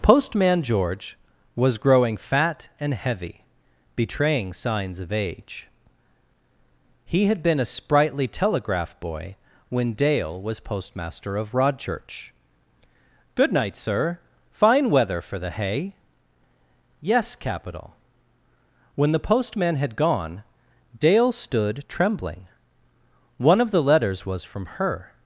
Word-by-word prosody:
Postman 205 - +5
George 95 -7 -2 0.4
was 125 -1 +2
growing 125 -2 +4
fat 150 - 0
and 145 0 -2
heavy, 105 -7 -5 0.5
betraying 125 -3 0
signs 95 -2 -4
of 95 -1 -10
age. 105 -2 -5 1.4
He 185 +5 +2
had 200 -5 +1
been 165 -4 +3
a 125 - 0
sprightly 145 +2 +2
telegraph - - -2
boy 85 +3 -8 0.3
when 125 -1 -1
Dale 105 - 0
was 110 +2 -5
postmaster 95 -1 -7
of 105 0 -5
Rodchurch. 130 +1 -2 1.0
"Good - - +3
night, - - 0
sir. 170 +1 -2 0.3
Fine 245 +5 +5
weather 105 -11 +3
for 95 - -8
the 90 -1 -6
hay." 110 - -3 1.1
"Yes, - - +1
capital." - - -8 1.0
When 145 +1 +3
the 160 0 -1
postman 215 -7 +1
had 140 -5 -2
gone 105 - -1 0.5
Dale 215 - +5
stood 125 - -2
trembling. 160 - -2 0.9
One 165 - +6
of 240 -2 0
the 175 -6 +3
letters 135 -11 +3
was 95 -2 -5
from 100 -2 -10
her. - - -3
130 Hz, 115 wpm, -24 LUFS, 100-160 Hz, 1.4 s, One